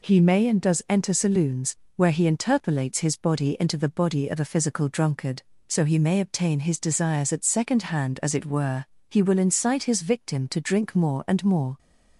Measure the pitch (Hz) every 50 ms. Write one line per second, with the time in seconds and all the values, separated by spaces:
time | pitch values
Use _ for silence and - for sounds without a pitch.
0 | - - 202 180 170 180 180 196 226 247 226 190 - 185 175 - - - 202 202
1 | 185 - 180 - - 202 196 190 160 139 131 127 131 - - - - - _ -
2 | 180 175 151 165 175 160 156 - - 220 269 285 _ - 151 139 131 131 - -
3 | - 156 151 - - 170 160 151 143 139 151 - 175 160 - 147 160 143 - -
4 | 175 170 160 143 139 143 175 156 147 - - 170 147 151 - - 147 139 - -
5 | 160 156 147 - - 139 127 - _ - - - _ _ - - 156 151 160 156
6 | 156 156 180 196 190 - - - 180 165 151 143 143 170 165 - - 165 151 -
7 | 170 160 156 147 143 - 165 156 - - - 220 233 - 269 233 - - 165 151
8 | 135 131 131 - - 147 151 139 - 151 143 147 143 135 131 127 131 _ - -
9 | _ _ - 214 185 190 190 190 185 185 - - - 240 262 277 - - 233 190
10 | 170 165 240 - _ - 151 135 131 127 - 165 151 - 190 208 220 - - 180
11 | 170 151 135 135 - - 190 185 185 202 190 160 135 131 139 _ _ _ _ _
12 | _ _ _